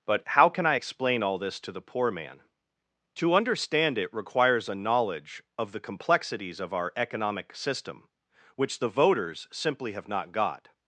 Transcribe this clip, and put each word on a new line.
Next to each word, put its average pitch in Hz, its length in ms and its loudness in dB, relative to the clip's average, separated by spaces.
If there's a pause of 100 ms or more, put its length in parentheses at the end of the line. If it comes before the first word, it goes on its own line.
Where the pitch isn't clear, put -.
But 104 220 0
how 151 220 8
can 175 160 -2
I 156 100 4
explain 127 500 0
all 98 160 0
this 95 220 -6
to - 100 -10
the 90 100 -10
poor 123 300 -2
man? 71 300 -12 (720)
To 170 180 2
understand 160 640 2
it 92 160 -4
requires 113 560 2
a 101 60 -4
knowledge 98 680 -2 (140)
of 104 160 -4
the 107 80 -8
complexities 101 800 -2
of 90 120 -4
our 90 220 -2
economic 107 600 -4
system - 540 -8 (460)
which 131 240 -2
the 123 100 0
voters 123 600 2
simply 131 420 -4
have 101 160 -10
not 90 240 -6
got. 90 360 -2 (180)